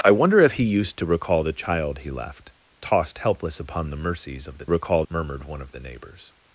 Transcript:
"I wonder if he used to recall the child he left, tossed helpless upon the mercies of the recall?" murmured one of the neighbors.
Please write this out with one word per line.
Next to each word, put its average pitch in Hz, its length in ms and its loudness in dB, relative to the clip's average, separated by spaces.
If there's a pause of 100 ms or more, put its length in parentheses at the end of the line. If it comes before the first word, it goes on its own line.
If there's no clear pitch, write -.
"I 98 60 6
wonder 165 300 6
if 151 140 8
he 127 100 0
used 101 340 2
to 92 80 -2
recall 82 380 2
the 78 100 -2
child 76 460 -4
he 69 100 -10
left, 62 440 -12 (280)
tossed - 380 0
helpless 92 400 -2
upon 76 320 -6
the 73 100 -6
mercies 73 460 -6
of 65 100 -14
the - 80 -16
recall?" 85 420 2
murmured 71 380 -6
one 71 160 -10
of 65 100 -14
the 67 80 -14
neighbors. - 540 -18 (200)